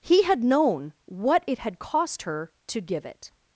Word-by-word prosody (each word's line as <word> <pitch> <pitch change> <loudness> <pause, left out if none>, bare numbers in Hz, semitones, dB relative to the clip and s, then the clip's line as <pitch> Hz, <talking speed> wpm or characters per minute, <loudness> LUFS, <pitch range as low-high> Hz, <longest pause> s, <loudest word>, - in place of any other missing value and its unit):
He 360 +4 +6
had 380 - +2
known 245 - +3
what 260 - +2
it 260 -3 -3
had 220 -6 -7
cost 315 +2 -1
her 160 0 -6 0.2
to 230 - -4
give 175 -5 -5
it. - - -15
235 Hz, 185 wpm, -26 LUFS, -, 0.2 s, He